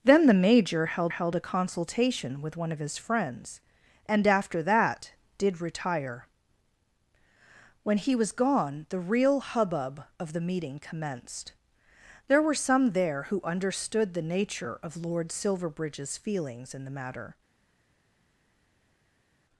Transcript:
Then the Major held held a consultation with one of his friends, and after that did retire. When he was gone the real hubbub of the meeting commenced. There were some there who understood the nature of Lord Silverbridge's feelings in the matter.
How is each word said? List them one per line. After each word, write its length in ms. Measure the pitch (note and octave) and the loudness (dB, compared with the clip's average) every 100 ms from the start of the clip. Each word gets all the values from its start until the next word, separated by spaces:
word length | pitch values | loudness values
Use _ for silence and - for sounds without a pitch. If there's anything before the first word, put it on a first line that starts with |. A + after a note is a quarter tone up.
Then 220 | A#3 D4+ | 8 8
the 80 | D4 | 8
Major 540 | F#3+ F#3 B3 E3+ E3 D#3+ | 6 6 6 4 -2 -2
held 260 | - E3+ | -2 -4
held 260 | - E3+ | -2 -2
a 60 | E3+ | -2
consultation 1000 | - F#3 F#3 - E3+ - B3+ B3 B2 C#3 | -2 -2 -2 -4 -4 0 0 0 -8 -6
with 160 | D#3 E3+ | -8 -6
one 140 | E3 | -6
of 80 | D3+ | -4
his 180 | D3 - | -6 -8
friends, 640 | - A3+ D#3 A2 - - _ _ _ _ - | -4 -2 -2 -8 -16 -20 _ _ _ _ 0
and 200 | G#3+ G3+ | 4 6
after 360 | G3 G3+ E3+ | 4 2 -2
that 480 | D#3+ A3 F3 - - _ _ - | 2 4 4 -2 -12 _ _ -2
did 240 | G3 E3 | -2 0
retire. 680 | E3+ - F#3 E3 C3+ A#2+ - _ _ _ _ _ _ _ _ _ _ _ - - - _ | -8 -6 -4 -2 -4 -10 -16 _ _ _ _ _ _ _ _ _ _ _ -20 -20 -20 _
When 140 | G#3+ G#3 | 0 0
he 180 | - | 2
was 160 | B3+ G#3+ | 2 0
gone 560 | - B3+ C4 C#3+ D3 D#3 | 2 2 4 0 -6 -6
the 120 | F#3 | -6
real 400 | F3 A#3 C4+ C#4 | 0 4 4 2
hubbub 640 | - A#3+ G#3 E3 C3+ C#3+ - _ | 0 0 0 0 -4 -8 -18 _
of 140 | D#3+ | -6
the 80 | E3 | -4
meeting 380 | F3 F#3 D#3 C#3+ | -2 -2 -4 -10
commenced. 720 | - E3 D3+ B2 - - - _ _ _ _ _ - - - | -10 -8 -6 -8 -12 -14 -14 _ _ _ _ _ -20 -20 2
There 160 | C#4+ | 4
were 120 | D#4 | 4
some 360 | C#4+ - C4 B3+ | 0 2 4 4
there 320 | F#3 F3 C#3 | 2 0 0
who 180 | - G3 | -2 -4
understood 720 | E3 F#3 F#3+ - - A3 G#3+ | -2 -2 -2 -4 -2 0 0
the 80 | E3+ | -2
nature 580 | D#3+ F#3 G#3 - A#2 - | -2 -2 -2 -4 -8 -8
of 200 | E3+ E3 | -10 -8
Lord 280 | E3+ E3+ E3 | -4 -4 -4
Silverbridge's 880 | - G3+ F#3+ F3 D3+ D#3+ - C#3 - | -4 -2 -2 -4 -4 -8 -6 -10 -8
feelings 560 | - G3+ C#3+ A#2 B2+ | -4 -4 -4 -10 -14
in 100 | C3+ | -12
the 60 | C3+ | -10
matter. 440 | C#3 B2+ B2+ G#2+ - _ _ _ _ _ _ _ _ _ _ _ _ _ _ _ _ _ _ _ _ _ | -10 -10 -10 -14 -18 _ _ _ _ _ _ _ _ _ _ _ _ _ _ _ _ _ _ _ _ _